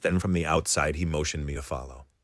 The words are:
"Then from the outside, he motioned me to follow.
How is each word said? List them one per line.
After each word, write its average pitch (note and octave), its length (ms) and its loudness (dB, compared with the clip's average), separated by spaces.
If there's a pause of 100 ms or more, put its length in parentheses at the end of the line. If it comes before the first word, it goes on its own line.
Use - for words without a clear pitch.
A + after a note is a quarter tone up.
"Then F2+ 180 2
from F#2 160 2
the E2 140 2
outside, D#2 500 2
he E2 80 0
motioned D2+ 420 0
me C#2+ 100 -4
to C#2+ 80 -6
follow. C2 440 -10 (180)